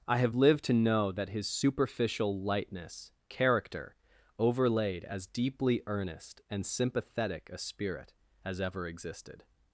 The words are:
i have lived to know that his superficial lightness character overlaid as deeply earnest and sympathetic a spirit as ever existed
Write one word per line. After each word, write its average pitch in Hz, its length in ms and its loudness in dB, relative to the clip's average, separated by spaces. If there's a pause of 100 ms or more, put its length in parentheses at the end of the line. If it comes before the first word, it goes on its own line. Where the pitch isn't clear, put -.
i 123 100 2
have 120 180 2
lived 143 320 6
to 131 80 4
know 110 380 4
that 95 180 -6
his 104 180 -4
superficial 117 920 0
lightness 98 720 -6 (160)
character 117 680 0 (420)
overlaid 110 680 2
as 98 220 -8
deeply 127 600 0
earnest 98 640 -6
and 101 160 -4
sympathetic 113 840 -4
a 92 60 -12
spirit - 560 -8 (300)
as 95 160 -6
ever 92 280 -4
existed - 560 -12 (300)